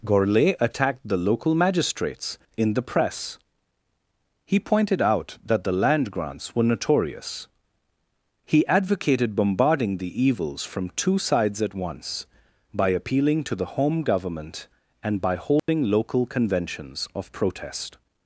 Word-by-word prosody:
Gourlay 105 - +4
attacked 125 +1 0
the 100 -2 +1
local 110 - +1
magistrates 175 0 0 0.2
in 110 -1 +2
the - - 0
press. - - -2 1.1
He 200 - +2
pointed 210 -2 +2
out 105 -6 +1
that 110 -1 +1
the 95 - -1
land 125 +8 +2
grants 75 -7 -7
were 115 - +3
notorious. 115 0 0 1.0
He 155 0 +4
advocated 150 - +2
bombarding 105 +2 +2
the 90 +6 -3
evils 120 - 0
from 90 -1 -6
two 190 +1 +2
sides 105 - +1
at 105 -2 -2
once, 90 -7 -6 0.5
by 95 - +2
appealing 140 - +1
to - - -4
the - - -6
home 150 +4 +2
government 85 - -3 0.4
and 105 -2 -2
by 90 0 +1
holding 150 - +1
local 110 +4 +2
conventions 90 - -2
of - - -8
protest. - - -4
110 Hz, 130 wpm, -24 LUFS, 95-150 Hz, 1.1 s, Gourlay